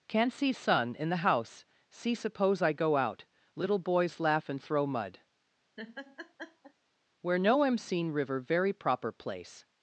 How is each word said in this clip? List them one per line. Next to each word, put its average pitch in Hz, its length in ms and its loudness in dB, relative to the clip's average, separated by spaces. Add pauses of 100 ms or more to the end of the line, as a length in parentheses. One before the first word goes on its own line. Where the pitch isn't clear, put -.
Can't 233 260 2
see 277 180 0
sun 131 460 2
in 156 140 -2
the 175 80 0
house; 160 480 0 (240)
see 240 260 -4
suppose 196 460 0
I 156 120 2
go 156 220 0
out, 123 300 -2 (300)
little 190 240 -2
boys 175 400 0
laugh 156 300 2
and 139 120 -6
throw 143 240 0
mud. 113 340 -6 (2000)
Where 175 180 0
no 240 260 4
am 254 140 2
seen, 170 320 -2
river 139 300 -2
very 175 320 0
proper 127 380 -2
place." - 540 -12 (180)